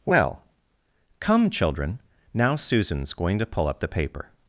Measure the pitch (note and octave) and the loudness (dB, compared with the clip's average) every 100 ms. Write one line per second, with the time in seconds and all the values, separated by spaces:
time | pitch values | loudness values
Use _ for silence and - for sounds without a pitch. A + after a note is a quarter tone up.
0 | - F3 C#2+ - _ _ _ _ _ _ | 4 4 4 -2 _ _ _ _ _ _
1 | _ _ - A3+ A3 - E2+ C#2+ D2 A#2 | _ _ 2 4 2 2 0 0 -6 -6
2 | _ _ _ A2 A#2+ C#3+ - A#2 G2+ D2 | _ _ _ 0 0 0 0 0 0 -4
3 | C2+ - F2 G#2 A2 - D2+ - D#2+ - | -6 -4 -2 0 -2 -2 -2 -2 -6 -4
4 | C#2+ D2 - _ | -6 -8 -18 _